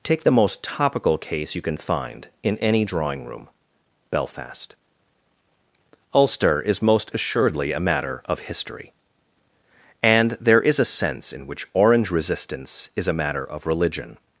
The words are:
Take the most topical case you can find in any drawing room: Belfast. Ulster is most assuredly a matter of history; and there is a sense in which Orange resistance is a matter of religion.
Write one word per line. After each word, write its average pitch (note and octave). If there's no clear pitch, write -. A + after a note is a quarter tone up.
Take D#3+
the -
most A2+
topical A#2+
case D#2
you F2
can D#2
find C2
in G#2+
any A2
drawing D2+
room: B1
Belfast. -
Ulster G2+
is G2+
most A2
assuredly D2+
a C#2+
matter C2+
of -
history; -
and A2+
there A2+
is D3
a B2
sense -
in C#2
which C#2
Orange A2
resistance -
is F2
a F2
matter D2
of D2+
religion. D#2+